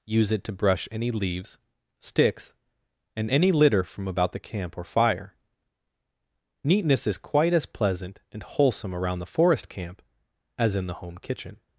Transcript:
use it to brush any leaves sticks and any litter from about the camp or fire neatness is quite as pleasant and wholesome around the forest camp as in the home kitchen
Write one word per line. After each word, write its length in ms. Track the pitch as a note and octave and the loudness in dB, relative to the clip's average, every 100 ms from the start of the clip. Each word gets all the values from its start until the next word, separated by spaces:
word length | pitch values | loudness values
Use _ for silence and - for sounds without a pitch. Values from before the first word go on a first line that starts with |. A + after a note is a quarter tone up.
use 260 | - A2 G#2 | 0 2 2
it 120 | G#2 | 0
to 60 | - | -4
brush 380 | F#2+ G2+ F#2+ - | 0 2 2 -2
any 200 | A2+ A#2+ | -4 -4
leaves 480 | A2+ F#2+ F2 - - _ _ _ _ | -2 -2 -4 -8 -20 _ _ _ _
sticks 540 | - - A#2+ - - _ _ _ _ _ _ | -4 2 2 0 -20 _ _ _ _ _ _
and 140 | - A2 | -6 0
any 240 | C#3 F#3 | 2 4
litter 320 | D#3+ D3 G#2 | 4 4 4
from 240 | F2+ - G2 | 0 -6 -4
about 240 | F#2 F2+ | 0 0
the 80 | - | -2
camp 380 | - G#2 F2+ - | -8 -6 -6 -8
or 60 | |
fire 520 | F2 - A2+ F#2 F#2+ _ _ _ _ _ _ _ _ _ _ _ _ _ | -4 2 2 0 -8 _ _ _ _ _ _ _ _ _ _ _ _ _
neatness 440 | C#3 G3+ E3 C3 A2 | 0 0 2 0 0
is 100 | F#2+ | -4
quite 360 | - C#3+ E3+ | 0 0 2
as 120 | F3 - | 0 -2
pleasant 540 | - G#2 F2+ F#2 - _ | -2 -2 -2 -8 -14 _
and 120 | A2 | -16
wholesome 500 | - - C#3 - G2 | -8 2 2 2 -6
around 260 | F2+ F2+ F2+ | -4 -2 -4
the 60 | F2 | -4
forest 420 | - F3 D3 - | 0 2 2 -4
camp 340 | - F2 F#2 _ _ _ _ _ - | -12 -12 -14 _ _ _ _ _ -2
as 180 | A#2 G2 | 0 0
in 100 | F2+ | -4
the 160 | E2+ | -8
home 160 | F2 F2+ | -12 -14
kitchen 420 | - - G2 G2+ _ | -10 -10 -10 -18 _